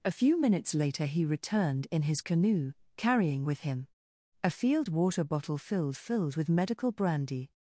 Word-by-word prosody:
A 195 - +1
few 260 - +4
minutes 215 - +2
later 150 0 0
he 165 +4 0
returned 150 -2 -1
in 165 -3 +1
his 150 -1 0
canoe, 175 -5 +2 0.2
carrying 200 - +2
with 145 -1 -2
him 135 -3 -5 0.6
a 185 - +4
field 280 - +1
water 175 +2 +1
bottle 150 0 -3
filled 150 -4 -2
filled 185 - -2
with 160 0 -1
medical 200 +9 +1
brandy. 145 -9 -2
165 Hz, 165 wpm, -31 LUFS, 145-200 Hz, 0.6 s, few